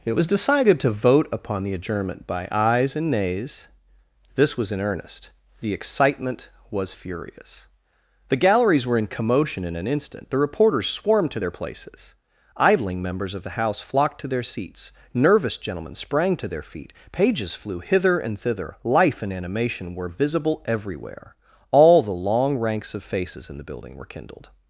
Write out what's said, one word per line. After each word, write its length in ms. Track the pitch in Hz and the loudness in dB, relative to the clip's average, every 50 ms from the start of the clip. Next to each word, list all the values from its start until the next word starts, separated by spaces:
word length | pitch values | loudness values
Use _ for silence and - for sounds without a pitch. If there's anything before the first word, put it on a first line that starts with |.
| _ | _
It 100 | 117 113 | 0 0
was 120 | - 170 | 0 2
decided 540 | 165 196 196 - - 285 285 262 214 175 139 | 2 2 0 2 2 2 4 6 4 4 6
to 120 | - 123 | 4 0
vote 380 | 107 104 - 123 131 151 156 - | 0 4 4 6 6 6 4 2
upon 320 | - 92 - - 107 98 98 | -4 -8 -4 -4 -4 -2 -2
the 120 | 101 98 | -4 -4
adjournment 500 | 87 90 - 107 101 98 92 82 - - | -4 -4 -2 -2 -2 -2 -4 -6 -8 -6
by 220 | - 92 90 90 - | -6 -6 -4 -4 -2
ayes 440 | - 107 107 113 120 123 131 139 - | 0 2 4 4 4 4 2 0 0
and 160 | 151 160 160 | -4 -2 0
nays. 560 | 131 107 98 90 90 95 117 147 - - - - - _ _ _ _ _ _ _ _ _ _ _ - | 0 0 0 0 -2 -4 -4 -6 -8 -10 -10 -16 -20 _ _ _ _ _ _ _ _ _ _ _ 2
This 240 | - 143 147 - | 2 2 2 2
was 140 | - 110 98 | -4 -4 -2
in 100 | 104 95 | -2 -2
earnest. 480 | 98 104 98 85 - - - - - - _ _ _ _ _ _ | 0 0 -2 -2 -6 -10 -16 -16 -16 -18 _ _ _ _ _ _
The 140 | 117 107 95 | -4 -4 -4
excitement 760 | 85 - - - - 139 139 143 - 127 127 123 - - - _ _ - - | -4 -4 -8 0 2 2 2 2 0 -6 -6 -6 -8 -12 -20 _ _ -16 -6
was 240 | 110 98 95 92 - | -4 -4 -4 -4 -8
furious. 720 | - - 92 90 82 71 - _ - - - - - - _ _ _ _ _ _ _ _ _ _ _ _ _ | -12 -10 -10 -8 -8 -10 -12 _ -20 -20 -20 -20 -20 -20 _ _ _ _ _ _ _ _ _ _ _ _ _
The 60 | 135 | 0
galleries 520 | 127 175 185 208 240 247 214 170 139 117 | 4 4 6 6 6 6 6 4 4 2
were 100 | 123 120 | 2 2
in 80 | 113 107 | 2 0
commotion 580 | - - - 113 110 123 139 156 147 - 98 92 | 0 -4 -4 0 2 4 2 2 0 -2 -6 -6
in 120 | 85 85 | -4 -4
an 100 | 85 87 | -4 -2
instant, 460 | 113 143 151 - - - - - _ | -2 -2 -2 -4 -8 -12 -16 -8 _
the 80 | - 135 | 0 0
reporters 500 | 143 143 - - 214 226 160 117 98 - | 0 -2 2 2 4 4 4 0 -2 -4
swarmed 400 | - - - 202 220 214 180 147 | -6 -4 0 2 2 2 2 0
to 80 | - | -2
their 140 | 113 95 87 | -4 -4 -4
places. 640 | - - 85 69 - - - - - - - - _ _ _ _ _ _ _ _ _ - | -4 -6 -10 -8 -8 -12 -16 -18 -20 -20 -20 -20 _ _ _ _ _ _ _ _ _ -2
Idling 420 | 135 175 214 175 110 95 92 90 | 0 0 2 2 0 -4 -4 -4
members 340 | 90 92 90 92 98 92 95 | -6 -6 -6 -6 -6 -8 -8
of 80 | 95 | -10
the 140 | - 92 - | -10 -8 -6
House 240 | 113 113 110 104 - | -4 -2 -2 -4 -6
flocked 400 | - - - 135 143 151 - - | -10 -4 -2 0 0 0 -4 -8
to 80 | - 131 | -8 -4
their 140 | 131 123 | -4 -4
seats, 500 | 120 - - 120 92 82 - - - - _ - - _ - | -4 -6 -8 -10 -10 -10 -14 -16 -18 -18 _ -20 -20 _ 0
nervous 420 | 120 131 170 202 220 156 110 - | 2 4 6 4 4 2 -2 -6
gentlemen 380 | - - 110 92 85 80 73 71 | -6 -8 -8 -8 -8 -8 -10 -12
sprang 420 | - - - 143 147 170 196 180 | -12 -8 -2 0 0 2 2 0
to 120 | - - 95 | -2 -4 -6
their 160 | 85 78 - | -6 -8 -8
feet, 280 | - - 76 67 - _ - - - | -10 -14 -14 -14 -16 _ -20 -20 -12
pages 440 | - - 190 254 226 143 101 85 - | 0 2 2 2 2 0 -4 -6 -8
flew 260 | - - 107 92 87 | -8 -8 -6 -6 -6
hither 380 | - - 190 190 175 185 180 170 | -2 0 0 2 4 2 2 2
and 200 | - 113 107 - | -2 -4 -6 -2
thither, 380 | - 120 113 98 82 - - _ _ | -2 -4 -2 -2 -6 -10 -10 _ _
life 380 | 113 131 160 190 147 - - | 2 4 4 4 4 2 -2
and 100 | 113 98 | -6 -6
animation 640 | 95 92 87 87 95 110 120 117 - - 95 85 90 | -4 -6 -6 -4 -2 -2 -2 -2 -2 -6 -10 -10 -6
were 160 | 90 90 87 | -6 -6 -8
visible 520 | 90 - 143 147 156 165 147 156 156 - - | -2 -2 -2 0 0 -2 0 0 -2 -2 -2
everywhere, 720 | - 113 107 101 101 87 69 58 53 50 - - - _ _ _ _ _ _ _ _ | -4 -4 -4 -4 -8 -10 -8 -10 -12 -14 -14 -18 -20 _ _ _ _ _ _ _ _
all 320 | - 139 156 165 175 165 | 8 8 10 10 10 8
the 100 | 117 107 | 4 2
long 460 | 92 87 90 98 107 120 131 139 143 123 | -4 -2 0 0 2 2 2 0 0 0
ranks 360 | 113 110 110 107 104 - - | 0 0 -2 -2 -6 -8 -10
of 80 | 104 | -10
faces 460 | - - - 98 90 - - 65 64 - | -8 -4 -4 -4 -4 -4 -8 -14 -14 -12
in 80 | 71 | -12
the 80 | 71 73 | -12 -10
building 320 | 78 73 60 - 64 67 | -10 -12 -12 -12 -14 -14
were 100 | 65 - | -16 -16
kindled. 440 | _ - - 62 - - - - - - _ _ | _ -14 -16 -14 -14 -18 -20 -20 -20 -20 _ _